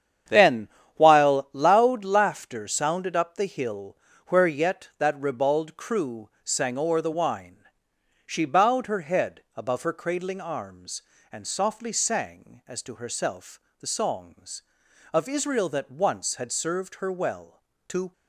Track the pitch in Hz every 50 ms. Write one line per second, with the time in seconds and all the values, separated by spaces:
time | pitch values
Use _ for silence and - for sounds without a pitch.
0 | _ _ _ _ _ - 214 208 196 160 127 110 104 - _ _ _ _ _ -
1 | 156 156 156 151 147 143 139 139 135 _ - 135 143 170 196 220 240 254 254 220
2 | 196 190 196 208 208 185 147 - - _ 131 113 104 98 - - 147 151 165 185
3 | 185 185 170 170 170 170 _ - 202 180 - - 127 117 104 101 98 98 - _
4 | _ _ _ _ _ - 175 185 180 170 147 135 156 180 190 _ - - _ _
5 | 147 151 151 139 139 143 127 117 135 139 147 156 160 156 _ - - - 233 214
6 | 156 127 117 113 107 _ _ _ _ - - - 139 127 123 131 156 170 165 160
7 | 156 165 156 170 165 143 117 98 90 90 92 _ _ _ _ _ _ _ _ _
8 | _ _ _ _ _ - - - 160 135 131 180 202 233 254 254 220 - 214 196
9 | 151 143 180 170 127 95 - - _ _ _ 131 110 120 127 123 - 165 160 -
10 | - 175 175 180 180 185 190 190 170 170 156 123 101 95 92 90 90 87 - -
11 | _ _ _ _ _ _ - 110 101 - - - 190 214 214 - 226 233 202 -
12 | - - 233 185 117 85 87 90 - - 120 120 _ - 127 - - - 113 -
13 | 120 113 - - 185 139 95 92 - - - _ _ _ _ _ - - - -
14 | 220 180 120 95 90 87 - _ _ - - - _ _ _ _ _ _ _ _
15 | _ - - 160 156 262 277 294 277 285 269 233 190 160 143 139 - _ 127 147
16 | 196 175 123 98 - - - - 127 120 - - - 165 175 185 190 - - -
17 | 196 190 185 175 175 135 101 90 85 82 _ _ _ _ _ _ _ _ - 180
18 | 185 180 _ _ _